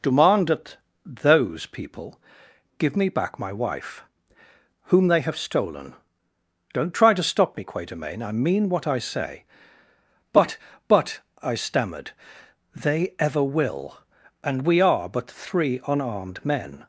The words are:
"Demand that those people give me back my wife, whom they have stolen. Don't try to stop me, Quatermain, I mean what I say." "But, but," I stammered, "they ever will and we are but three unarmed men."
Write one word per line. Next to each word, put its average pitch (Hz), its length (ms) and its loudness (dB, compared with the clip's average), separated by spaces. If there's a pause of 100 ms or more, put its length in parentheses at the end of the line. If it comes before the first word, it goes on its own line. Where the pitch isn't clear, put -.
"Demand 160 460 4
that - 300 -4 (280)
those 135 600 2
people - 540 -12 (580)
give 143 180 0
me 196 140 2
back - 300 -2
my 98 140 -6
wife, 101 520 -6 (800)
whom 185 240 4
they 170 120 4
have 143 160 -4
stolen. 76 580 -4 (800)
Don't 160 220 -2
try 226 200 6
to 175 100 -2
stop - 320 0
me, 101 80 -8
Quatermain, 85 580 -8
I 107 100 -6
mean 180 380 0
what 165 180 -2
I 135 100 0
say." - 460 -8 (880)
"But, - 260 4 (300)
but," - 320 4 (220)
I 127 140 -4
stammered, 95 560 -4 (600)
"they 156 460 -2
ever 147 240 0
will 123 540 -4 (440)
and 135 240 -2
we 170 140 4
are 120 300 2
but 117 200 -4
three 143 560 -4
unarmed 107 580 -4
men." 95 340 -4 (120)